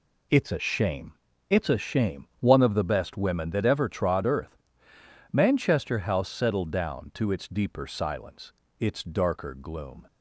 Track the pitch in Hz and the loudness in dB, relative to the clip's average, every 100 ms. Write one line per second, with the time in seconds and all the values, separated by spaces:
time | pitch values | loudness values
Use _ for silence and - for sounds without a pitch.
0 | _ _ _ 143 - 82 - - 101 69 | _ _ _ 2 2 -6 -4 0 -2 -2
1 | 76 - _ _ _ 208 - - - 139 | -12 -18 _ _ _ 2 4 0 0 0
2 | 107 71 - _ 120 131 123 104 90 101 | 0 -2 -16 _ 6 8 8 4 2 0
3 | 90 - 98 87 82 98 113 139 117 - | 0 -2 -2 0 -2 0 2 2 -2 -2
4 | 95 92 95 135 - _ _ _ _ - | 0 0 0 -2 -6 _ _ _ _ -20
5 | - - - 131 202 277 - 151 - 117 | -20 -20 -4 2 4 2 2 0 0 -4
6 | 92 95 98 - 120 98 82 90 82 65 | 0 -2 -2 -2 0 0 -2 -4 -4 -8
7 | 73 - 107 95 - 95 101 - 69 - | -14 -4 -2 -2 -4 -4 -4 -4 -12 -6
8 | 78 69 - - - _ _ _ 110 - | -4 -4 -12 -20 -20 _ _ _ -4 -4
9 | 87 80 90 80 73 67 71 80 69 62 | -6 0 0 -2 -8 -12 -10 -10 -10 -16
10 | - _ | -20 _